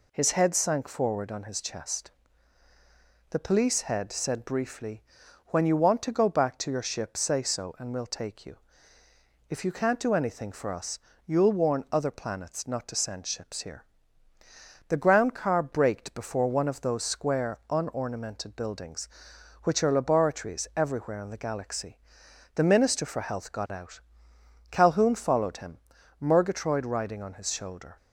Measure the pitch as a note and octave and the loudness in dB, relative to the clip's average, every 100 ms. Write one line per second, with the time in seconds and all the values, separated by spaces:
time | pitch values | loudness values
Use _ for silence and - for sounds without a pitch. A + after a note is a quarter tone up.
0 | _ - C#3+ F#3 F3+ F3 - D3 - - | _ -2 0 4 2 2 0 -2 -4 -2
1 | A#2+ G#2 G2+ G#2+ G#2 G2+ - F#2+ - - | 0 0 -4 -8 -8 -8 -8 -12 -8 -8
2 | - _ _ _ _ _ _ _ _ _ | -10 _ _ _ _ _ _ _ _ _
3 | _ _ _ D#3 - G3 B3 - - G#2+ | _ _ _ -8 2 2 4 0 -2 -4
4 | G2+ - - A#2+ A2+ C3 B2+ - A2 A2 | -2 -6 -4 -4 -2 -4 -4 -8 -10 -10
5 | _ - - - _ D#3+ D#3+ D#3 E3+ A#3 | _ -20 -20 -20 _ 0 2 4 4 4
6 | - A#3 A3 D3+ B2+ _ - C3 A#2 - | -2 2 2 4 2 _ -4 -4 -4 -6
7 | G#2+ - - C#3 B2+ - F#2 - B2 B2 | -6 -4 -2 0 -2 -6 -6 -10 -8 -8
8 | A#2 - A2 - - - _ _ _ _ | -6 -8 -8 -10 -20 -20 _ _ _ _
9 | _ _ _ _ _ D3+ F#3 - A3+ A#3+ | _ _ _ _ _ -4 -4 0 -2 0
10 | B3 G3 B2+ - G#2 - G#2+ F2 - - | 2 2 0 -4 -10 -8 -6 -6 -8 -12
11 | _ _ - D#3+ G3+ G3 D#3+ C#3 - D#3 | _ _ -2 4 4 4 2 2 0 -2
12 | D3 - - F#2+ F2 - - A#2+ - - | -2 -6 -8 -6 -8 -12 -6 -6 -4 -6
13 | - F#2 F#2 - F2 - F#2+ D2 _ _ | -4 -6 -8 -10 -10 -12 -10 -14 _ _
14 | _ _ _ _ - - - - _ D#3 | _ _ _ _ -20 -20 -20 -20 _ 2
15 | F3+ G3+ B3 - G3+ F3 D3 D3+ C3+ G#2 | 8 8 6 0 0 0 0 4 4 4
16 | - - - C3 B2 C3 C#3+ C3 C3 A#2 | -8 -12 -4 0 2 2 0 -2 -2 -2
17 | - - C#3+ C3+ A#2+ G#2+ - D#3 E3 B2+ | -4 -4 0 0 -2 -6 -4 -2 -2 -4
18 | B2+ A#2 A2+ G2+ G#2 G2+ A2+ G2+ F2 D#2+ | -6 -6 -8 -10 -14 -6 -6 -6 -10 -12
19 | - - - - - - - D3+ D#3 C#3 | -14 -16 -20 -20 -20 -6 -2 0 2 2
20 | C3+ D#3+ D#3+ - G#2+ D#2+ - - D3 B2+ | 4 4 4 0 -10 -10 -6 -2 -2 -2
21 | A2 G#2 G2+ A2 A2+ G#2+ F#2+ - F2 - | -6 -10 -10 -8 -6 -6 -8 -10 -10 -18
22 | _ - - - _ - E3 G#3 C4 - | _ -20 -20 -20 _ 2 6 6 6 0
23 | C#3+ - - G2 - - G2+ F#2+ F2 - | -4 -6 -6 -8 -6 -8 -6 -8 -12 -18
24 | _ - - - - - - - F3+ E3 | _ -20 -20 -20 -20 -20 -8 6 6 8
25 | A3+ A#3 - B2 G2+ - F#2+ D#2+ _ - | 4 2 2 2 2 -4 -14 -14 _ -20
26 | _ _ D3 E3 F#3 - E3 C#3+ B2+ A#2 | _ _ 4 6 6 -2 0 0 0 -2
27 | A2 G#2+ G2 F2+ G2+ - G2 F2+ D2+ - | -2 -6 -10 -8 -6 -6 -8 -12 -16 -20
28 | _ | _